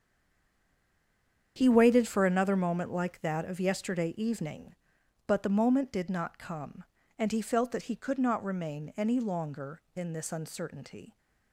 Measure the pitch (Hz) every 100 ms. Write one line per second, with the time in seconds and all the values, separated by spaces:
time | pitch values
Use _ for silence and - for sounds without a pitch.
0 | _ _ _ _ _ _ _ _ _ _
1 | _ _ _ _ _ - 254 226 233 247
2 | 220 208 190 185 196 190 180 175 156 180
3 | 175 - 165 156 180 185 185 190 - 175
4 | 165 - 220 220 151 139 - - _ _
5 | _ _ - 202 208 202 233 262 269 190
6 | 175 180 170 - - 160 139 - - _
7 | _ - 220 220 - 233 247 - - 220
8 | - 269 247 220 202 185 160 147 151 -
9 | 214 254 226 175 156 143 139 156 _ 180
10 | 175 160 - 160 156 - 170 156 - 104
11 | - _ _ _ _